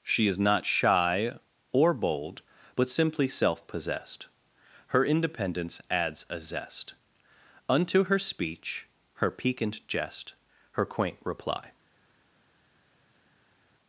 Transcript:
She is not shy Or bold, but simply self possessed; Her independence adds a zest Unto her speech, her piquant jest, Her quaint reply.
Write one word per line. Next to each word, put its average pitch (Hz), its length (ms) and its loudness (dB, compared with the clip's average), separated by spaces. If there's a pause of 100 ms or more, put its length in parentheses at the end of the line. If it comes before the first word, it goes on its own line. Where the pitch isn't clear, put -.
She - 240 2
is 95 120 2
not 101 260 4
shy 95 720 2 (340)
Or 156 220 4
bold, 87 480 -2 (360)
but 127 120 2
simply 160 380 2
self 92 400 0
possessed; - 640 -6 (580)
Her 131 180 2
independence 107 760 -2 (100)
adds 85 400 -2
a 87 80 -6
zest - 560 -8 (760)
Unto 180 360 2
her 190 140 0
speech, - 680 -6 (280)
her 98 160 2
piquant 117 580 -2
jest, - 460 -6 (380)
Her 101 140 0
quaint - 380 -2
reply. - 480 -6 (2250)